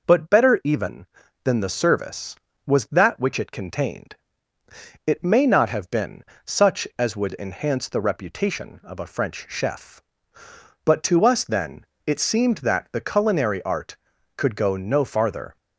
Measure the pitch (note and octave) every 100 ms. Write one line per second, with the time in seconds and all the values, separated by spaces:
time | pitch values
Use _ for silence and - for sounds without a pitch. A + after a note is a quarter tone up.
0 | - F3 D#3+ G#3+ C4 A#3+ C#3+ C#3 F#2+ A#1
1 | F2+ _ _ _ - A#2+ F#2+ - E3+ C3+
2 | - - - - _ _ - C#3 - D3+
3 | A3 - C3 - G#2 - F#2 - C3 A#1
4 | - - _ _ _ _ _ - - -
5 | - D3+ F3 A3+ C#4+ F3 A2+ G#2+ F#2 A#2
6 | D#2+ - - - - - G3+ - - -
7 | A#2+ G2+ G2+ - G2 F#2 D3 C3+ - A#2
8 | G2+ F#2 F2 - G3+ - - - - F#2
9 | F2+ - G2+ - - - A#2+ - - -
10 | _ _ _ - - - - _ - D#3
11 | - F3 A3 B3 - G#2 D#2 C2+ _ _
12 | - C#3+ - A3 B3 G3 A#2+ F#2 - A#2
13 | - G#3 G#3+ F3+ A2+ F#2+ F#2 E2 - -
14 | _ _ _ - C3+ G#2 G#2 F#2+ F#2+ C#3+
15 | C3+ G#2+ A2 E2 G1+ _ _